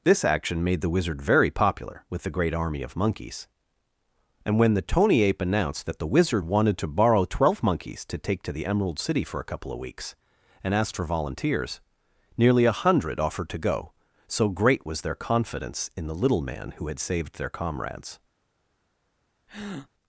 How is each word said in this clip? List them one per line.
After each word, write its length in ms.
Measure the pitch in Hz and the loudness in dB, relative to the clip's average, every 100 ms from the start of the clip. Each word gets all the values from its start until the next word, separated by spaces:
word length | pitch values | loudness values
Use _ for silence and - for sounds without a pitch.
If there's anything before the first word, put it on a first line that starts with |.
This 220 | 165 202 | 4 4
action 380 | 101 78 - 82 | 2 0 -2 0
made 180 | 87 90 | 0 0
the 80 | 82 | 0
Wizard 320 | 92 85 71 | 0 -2 -4
very 300 | 69 147 110 | 2 4 4
popular 540 | - 101 - 53 - _ | 2 0 0 -12 -14 _
with 140 | 87 | -6
the 60 | 95 | -4
great 240 | 78 82 | -2 -2
army 280 | 82 82 71 | -2 -4 -4
of 140 | 62 - | -6 -2
monkeys, 540 | 107 98 58 - - _ _ _ _ _ _ _ _ _ - | -2 -2 -10 -14 -16 _ _ _ _ _ _ _ _ _ 0
and 120 | 110 | 4
when 160 | 117 | 4
the 80 | 101 | 4
Tony 400 | - 165 214 143 | 2 4 6 6
Ape 180 | 101 95 | 4 2
announced 440 | 90 104 80 - - | 0 0 0 -4 -8
that 140 | - | -6
the 80 | 80 | 2
Wizard 380 | 135 175 110 | 4 4 0
wanted 340 | 82 104 107 95 | 2 4 4 2
to 100 | 82 | -2
borrow 380 | 76 117 107 | 2 4 4
twelve 380 | 92 - 139 208 | 2 2 2 4
monkeys 420 | 107 85 - - | 0 0 -6 -14
to 140 | - 80 | -10 -8
take 240 | - 95 | -4 -4
to 80 | - | -4
the 160 | 73 82 | -6 -2
Emerald 320 | 101 95 80 | -2 -2 -4
City 240 | - 156 | -2 -2
for 160 | 82 73 | -2 -8
a 100 | - | -8
couple 240 | 78 67 | -8 -8
of 60 | 60 | -8
weeks, 360 | 64 - - - _ _ _ _ | -8 -10 -14 -16 _ _ _ _
and 120 | 95 | -2
asked 200 | 107 110 - | 0 -2 -4
for 80 | |
volunteers, 760 | 80 82 76 78 151 107 62 - _ _ _ _ _ - | -2 -2 -2 -4 -2 -2 -4 -10 _ _ _ _ _ 2
nearly 280 | 120 123 | 6 6
a 120 | 117 107 | 4 4
hundred 420 | 180 170 80 65 | 2 2 0 -2
offered 300 | 78 - 85 | -2 -2 -8
to 80 | 85 | -4
go, 340 | 78 60 - _ _ _ _ | -2 -2 -6 _ _ _ _
so 220 | - 107 | 0 0
great 360 | 90 113 139 | 4 2 2
was 160 | - 78 | -2 -6
their 140 | 80 | -4
confidence 760 | 73 - 117 113 67 60 - - - | -6 0 0 0 -6 -8 -8 -10 -6
in 80 | |
the 100 | 78 | -6
little 260 | 80 127 101 | 0 0 2
man 340 | 65 64 50 - | -2 -8 -12 -8
who 120 | 73 | -8
had 100 | 69 | -8
saved 400 | - 87 78 - | -4 -4 -4 -8
their 100 | 65 | -8
comrades. 720 | - 85 71 53 - - - _ _ _ _ _ _ _ _ _ _ _ _ _ 208 202 170 139 _ | -6 -6 -4 -8 -10 -14 -18 _ _ _ _ _ _ _ _ _ _ _ _ _ -14 -12 -12 -14 _